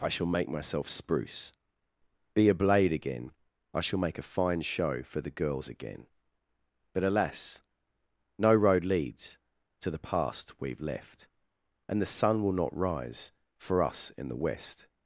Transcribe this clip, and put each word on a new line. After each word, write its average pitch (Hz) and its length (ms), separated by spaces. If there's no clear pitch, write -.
I 80 80
shall 85 180
make 87 220
myself 76 400
spruce - 600
Be 107 160
a 98 60
blade 98 360
again, 65 400
I 80 80
shall 95 180
make 85 180
a 76 60
fine 90 380
show 73 420
For - 180
the 71 80
girls 69 400
again. - 380
But 90 100
alas! 98 580
no 110 160
road 101 300
leads 85 540
To 90 100
the 78 80
past - 600
we've 65 220
left. - 460
And 104 140
the 95 60
sun 110 360
will 101 80
not 90 240
rise 71 560
For 90 260
us - 340
in 69 100
the 60 80
west. - 520